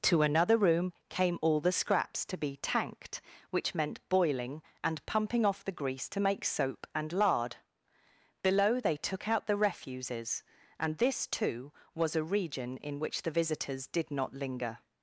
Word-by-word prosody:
To 165 -4 +6
another 165 +9 +5
room 180 -3 +3 0.2
came 180 -2 +1
all 155 -1 +4
the 180 +4 +3
scraps - - +1
to 185 - -5
be 140 -4 -3
"tanked," - - -2 0.3
which - - -1
meant 155 -3 -1
boiling 150 -6 +2 0.2
and 160 -1 -1
pumping 215 +1 +1
off 200 -1 +1
the 195 - -3
grease 135 -6 -4
to 200 - -4
make 200 0 +1
soap 135 0 -1
and 155 +1 -2
lard; 180 - +2 0.8
below 200 +5 +4
they 160 -11 +1
took 190 +6 -4
out 225 -1 +1
the 205 - +3
refuses, 130 - -2 0.4
and 155 -1 -1
this, 255 +2 +2
too, 135 - -2 0.2
was 165 -1 0
a 160 - +2
region 155 -9 -2
in 145 0 -6
which 155 - -2
the 165 - -2
visitors 155 -5 -1
did 165 -2 -2
not 135 -2 -2
linger. 125 -4 -4
160 Hz, 170 wpm, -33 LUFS, 140-195 Hz, 0.8 s, To